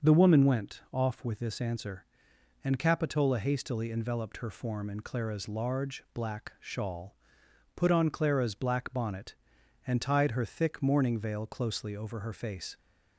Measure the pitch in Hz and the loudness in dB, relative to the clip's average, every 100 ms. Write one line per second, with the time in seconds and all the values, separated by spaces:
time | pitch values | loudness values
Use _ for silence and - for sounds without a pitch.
0 | 147 156 185 156 139 120 104 - _ 131 | 8 8 10 10 8 4 -2 -14 _ -2
1 | 131 - 123 107 117 - 120 117 101 92 | 0 -2 -6 -4 -6 -4 -4 -4 -6 -10
2 | _ _ _ _ _ _ 135 131 160 165 | _ _ _ _ _ _ -2 0 2 0
3 | 156 151 139 120 113 143 - 113 117 113 | 0 2 2 2 0 -2 -2 -4 -2 -2
4 | 113 120 110 - 113 - 117 107 104 104 | -2 -4 -6 -8 -10 -6 -6 -4 -4 -6
5 | - 123 113 104 110 107 120 131 139 - | -6 -4 -2 -4 -6 -4 -2 -2 -4 -8
6 | _ 120 113 107 - _ - - 101 87 | _ -6 -6 -6 -12 _ -10 -4 -4 -6
7 | 95 _ _ _ _ _ _ - 175 170 | -12 _ _ _ _ _ _ -2 2 4
8 | 160 - 156 139 120 101 123 123 - 127 | 2 2 0 2 0 -2 -2 -2 -4 -4
9 | 113 95 - - _ _ _ _ - 123 | -4 -6 -12 -20 _ _ _ _ -2 -2
10 | - 143 143 117 113 - 165 - 135 143 | 2 2 2 0 -4 -2 -2 0 2 2
11 | 127 113 110 107 110 - 120 - 107 101 | 2 0 -2 -6 -8 -4 -4 -4 -6 -8
12 | 107 110 110 104 117 92 - - _ _ | -8 -6 -8 -6 -8 -6 -10 -14 _ _
13 | _ | _